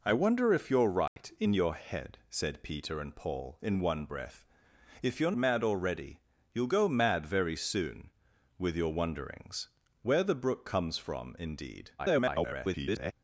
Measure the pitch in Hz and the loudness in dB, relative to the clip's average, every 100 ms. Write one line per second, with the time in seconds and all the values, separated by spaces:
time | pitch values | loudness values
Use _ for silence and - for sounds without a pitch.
0 | 101 117 202 240 240 175 - 131 113 90 | 2 4 4 4 4 2 4 4 6 4
1 | 78 - - - 107 101 85 78 - 82 | 0 -2 -18 -2 2 4 4 0 -6 -6
2 | - - _ - 80 73 - 76 - 78 | -6 -16 _ -4 -4 -4 -8 -8 -6 -6
3 | 73 - 85 67 67 - 110 98 87 78 | -6 -6 -4 -4 -6 -6 0 2 4 2
4 | 73 69 62 - - _ _ _ - - | -2 -6 -8 -12 -20 _ _ _ -20 -4
5 | 127 - 160 190 131 117 113 98 90 82 | -4 0 0 2 2 2 2 2 0 -2
6 | 69 73 _ _ _ 117 123 196 202 123 | -8 -14 _ _ _ -4 0 2 4 4
7 | 117 87 76 98 87 80 - 104 76 53 | 4 2 0 0 0 -2 -2 -2 -2 -6
8 | - _ _ _ _ - 90 82 82 80 | -18 _ _ _ _ -2 -2 2 0 0
9 | 85 71 67 - - - - _ _ _ | -2 -2 -8 -12 -12 -12 -12 _ _ _
10 | 110 151 196 143 131 - - 95 82 - | 0 2 2 0 0 -2 0 0 0 -4
11 | - 69 62 - 85 73 69 50 - - | -6 -8 -8 -8 -6 -6 -10 -12 -18 -6
12 | - 147 127 69 - 67 92 87 69 101 | 0 2 2 0 -2 -2 -2 -2 -2 -2
13 | 71 - | -4 -8